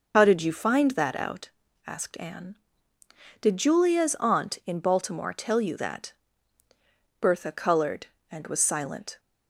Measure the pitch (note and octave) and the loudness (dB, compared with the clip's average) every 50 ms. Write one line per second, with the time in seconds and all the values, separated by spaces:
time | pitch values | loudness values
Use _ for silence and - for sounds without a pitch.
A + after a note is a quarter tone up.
0 | _ _ - G#3+ G#3 G3+ F#3+ E3 D#3+ E3 D#3+ - - A3 A#3+ C#4 D4 C4+ - - | _ _ 6 6 8 8 6 4 2 -4 -4 -2 -2 0 2 4 2 2 2 0
1 | D3+ C3 - - - - - F#3+ - - _ _ _ _ _ _ _ - - - | -2 -2 -2 -6 -6 -6 -8 -10 -14 -20 _ _ _ _ _ _ _ -14 -10 -10
2 | - - - - - E3 - - F3 F#3 G#3 _ _ _ _ _ _ _ _ _ | -10 -12 -10 -14 -12 -12 -12 -14 -14 -16 -16 _ _ _ _ _ _ _ _ _
3 | - _ _ _ - - - _ - G#3+ F#3+ F#3 - C#4+ D#4+ F4 F4+ F4 E4+ E4+ | -20 _ _ _ -20 -20 -20 _ 2 2 2 4 2 4 4 6 4 4 4 2
4 | E4 D4+ C#4+ - - A#3 G3 D#3 - - - - _ - F3 E3+ D#3 F#3 F#3 F#3 | 2 0 -2 -2 0 2 2 2 0 -4 -12 -10 _ -6 -6 -2 2 2 2 2
5 | - - F3 D#3+ - F2+ - - - - G#3+ A#3+ A3 F3 - - B2 E2+ A#1+ - | 0 -4 -8 -8 -8 -8 -8 -8 -4 0 0 0 0 -2 -4 -6 -6 -8 -8 -10
6 | - - _ _ _ _ _ _ _ _ _ _ _ _ _ _ _ _ _ _ | -14 -18 _ _ _ _ _ _ _ _ _ _ _ _ _ _ _ _ _ _
7 | _ _ _ _ - F#3+ F3 - - D#3 - - - F#3 E3+ D#3+ D#3 D3 - - | _ _ _ _ 0 0 0 0 -4 -12 -10 -4 0 2 2 2 2 0 -4 -8
8 | - _ _ _ _ _ - D#3 - - D3 D3 - - E3+ D3+ C#3+ C3+ - - | -12 _ _ _ _ _ -16 -14 -10 -8 -2 0 0 0 0 -4 -6 -8 -10 -12
9 | - - - _ _ _ _ _ _ | -12 -14 -18 _ _ _ _ _ _